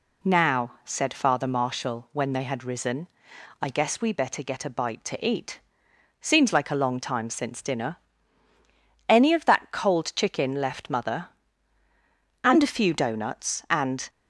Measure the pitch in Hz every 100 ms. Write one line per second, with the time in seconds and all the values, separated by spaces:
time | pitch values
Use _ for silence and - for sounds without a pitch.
0 | _ _ 190 180 160 127 120 - - -
1 | 135 - 139 127 131 127 123 - 131 117
2 | 120 147 139 131 131 131 123 123 127 127
3 | 180 _ - - - - 143 147 147 -
4 | 226 180 131 - 139 131 143 123 120 113
5 | - - 233 214 - - _ _ _ _
6 | _ _ - 311 254 151 - 143 131 127
7 | - 123 113 - 113 - - 120 123 175
8 | _ _ _ _ _ _ _ _ _ _
9 | - 226 285 330 - 208 - - 208 170
10 | 160 - 202 - 135 139 135 - - 123
11 | 113 120 - _ _ _ _ _ _ _
12 | _ _ _ _ 247 285 - - 196 156
13 | 127 110 110 - - - - 160 135 131
14 | - _